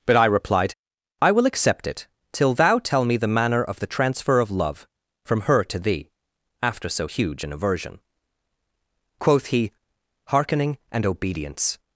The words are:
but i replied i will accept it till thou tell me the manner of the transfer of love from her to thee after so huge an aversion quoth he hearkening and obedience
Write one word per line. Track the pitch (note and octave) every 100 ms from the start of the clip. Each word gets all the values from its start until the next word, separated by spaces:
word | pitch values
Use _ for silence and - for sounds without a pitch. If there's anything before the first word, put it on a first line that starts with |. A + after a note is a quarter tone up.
but | -
i | A#2
replied | A2+ G2+ - F#2+ F#2 - _ _ _ _
i | E3+
will | G#3+
accept | B3 - B2+ - -
it | - - _ _
till | - C3+
thou | B2 E3 A#3
tell | - C#3
me | A#2+ A#2+
the | A2
manner | A2 A#2 A#2+
of | - -
the | G2+
transfer | - C3 C3 - B2+
of | A2
love | F#2+ D#2 D2 - _ _ _
from | - A2
her | - C3
to | F#2+ F#2
thee | G#2 D#2+ - _ _ _ _ _
after | A#2+ - F2
so | -
huge | D#2 - F#2 C#2
an | D2+
aversion | D2 G2+ F2 - - _ _ _ _ _ _ _ _ _ _ _ _
quoth | - C#3+ -
he | B2 A2 _ _ _ _ _
hearkening | - C#3 C#3+ D3+ C#3+ C#3+ _
and | A#2
obedience | G#2 F2+ F#2+ D#2+ D2 C#2+ - - _